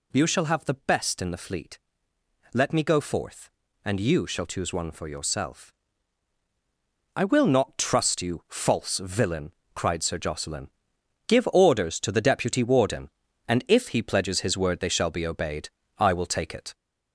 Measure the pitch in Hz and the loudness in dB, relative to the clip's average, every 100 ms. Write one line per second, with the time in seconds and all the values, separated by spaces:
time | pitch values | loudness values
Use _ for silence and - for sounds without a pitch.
0 | _ 127 160 - 156 160 - 135 - 165 | _ 0 2 2 0 0 -2 -4 -2 -2
1 | - - 90 87 - 92 - - _ _ | -2 -4 -4 -6 -6 -8 -8 -20 _ _
2 | _ _ _ _ _ 117 - 160 151 151 | _ _ _ _ _ -2 0 0 2 0
3 | - 92 58 - - _ _ _ 104 98 | 0 -4 -6 -14 -20 _ _ _ -4 -2
4 | 107 170 82 - 90 - 90 92 82 - | 2 0 0 -6 -6 -6 -6 -6 -6 -10
5 | 80 71 73 107 78 - - _ _ _ | -12 -8 -6 -4 -6 -10 -20 _ _ _
6 | _ _ _ _ _ _ _ _ _ _ | _ _ _ _ _ _ _ _ _ _
7 | _ - 190 294 247 131 135 - - 123 | _ -4 2 4 6 4 2 -4 0 2
8 | - - 90 82 _ - - 95 - - | 0 -2 -4 -6 _ -2 0 0 0 -6
9 | 95 95 98 80 73 _ _ - 98 85 | -4 0 0 -2 -8 _ _ -4 -2 0
10 | - 87 87 78 - 76 67 _ _ _ | -4 -4 -4 -4 -8 -10 -12 _ _ _
11 | _ _ - 240 - 180 185 113 82 - | _ _ 2 2 4 6 6 6 0 -4
12 | - 104 135 127 120 - 117 131 101 73 | -2 2 2 0 0 -2 4 4 4 -2
13 | 67 _ _ _ - 120 - 233 - 120 | -12 _ _ _ -2 0 4 2 2 -4
14 | - 98 95 90 95 95 92 87 90 - | 0 0 0 -2 -2 0 0 0 -2 0
15 | 87 85 82 80 78 76 - _ _ _ | -2 -2 -6 -4 -4 -6 -10 _ _ _
16 | 101 87 87 - 80 - - - _ _ | 2 2 -2 -4 -4 -10 -14 -20 _ _
17 | _ | _